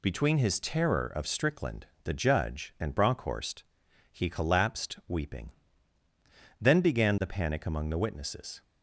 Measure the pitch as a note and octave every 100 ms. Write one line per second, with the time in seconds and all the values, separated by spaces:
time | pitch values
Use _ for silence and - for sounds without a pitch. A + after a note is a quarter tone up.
0 | G2+ F2 D3 D#3 A2+ - - D#3+ E3 E2+
1 | B1 D2+ C#2 - D3+ - B1+ A1 - _
2 | - C#2+ B2+ C3 A#1 B1 - _ D#2+ C#2
3 | G#2+ B2 - A1 - - _ _ _ _
4 | _ - F2 - D#2+ F2+ G#2+ - - -
5 | - F2 C#2+ B1+ A#1 _ _ _ _ _
6 | _ _ _ - - _ G#2+ E3+ F3 A#2
7 | A2 G2+ F#2 G#2+ E2 D#2 - D#2 D#2 E2
8 | G#2+ - D2 - - - _ _